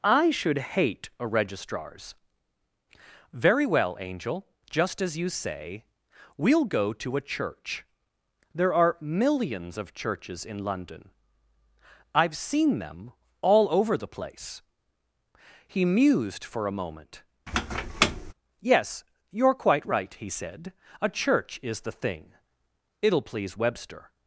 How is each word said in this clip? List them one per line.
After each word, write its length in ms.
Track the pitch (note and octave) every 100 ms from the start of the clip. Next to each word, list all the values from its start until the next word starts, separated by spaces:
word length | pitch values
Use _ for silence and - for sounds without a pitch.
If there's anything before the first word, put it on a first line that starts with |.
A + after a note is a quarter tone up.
"I 280 | G3+ B3+ E4+
should 260 | C4+ F3 C#3+
hate 540 | B2 - C#3 F2+ - _
a 80 | A#2+
registrar's." 880 | A2 G#2 G2 - F2 D2+ - - - _ _ _ _ _ _ _ - - - _
"Very 360 | B2 D3 B3+ C#4+
well, 300 | D3 F#2 F#2+
angel. 480 | F#2+ F2+ A#2 E3+ - _ _
Just 320 | D#3 F#3 -
as 180 | F#3 D3+
you 120 | F3+
say. 560 | - - D2 D#2 G#2 _ _ _ - - -
We'll 280 | E3+ D#4+
go 260 | B3 A#2 G2+
to 240 | A2 C3+ C3+
a 100 | -
church. 580 | - F#2+ - - - - _ _ _ _ _ _
There 180 | D#3 F#3
are 240 | E3 E3+ E3
millions 760 | D3+ E3+ C4 D4 F#3+ G2 F2 F#2+
of 160 | G2
churches 500 | - A#2 G2 - F2+
in 200 | - G2+
London. 480 | G2+ F#2+ F2+ E2 - _ _ _ _ _ _ _ - - _
I've 200 | D3+ E3
seen 440 | D#3 - D4 D#4 D3
them 320 | D#2 D#2+ A#2 _ _ _
all 260 | F3+ G#3+ G3+
over 260 | E3+ A3
the 200 | E3 G2+
place." 480 | - D2+ - - - _ _ _ _ _ _ _ _ - - _
He 180 | G3
mused 580 | F3+ G3 C#4+ G#3+ G#2 -
for 220 | - A#2
a 120 | G2+ G2
moment. 440 | F2 D#2 D2 - _ _ - - - - - - - - - - _ _
"Yes, 420 | A3+ G#3 G#2 - _ _ _
you're 240 | G#3 C4
quite 320 | C4 G3+ D3 D3
right," 260 | A#2+ F#2+
he 160 | - G2+
said. 440 | - E2+ G#2 F3 _ _ -
"A 80 | G#3
church 500 | - - F3 - -
is 180 | B2+ A2
the 180 | A2+ -
thing. 360 | A#2+ D#2+ - _ _ _ _ _ _ _
It'll 260 | G#3+ E3 -
please 300 | A2+ G2 G2
Webster." 560 | A#2 A#2 - D#2+ - _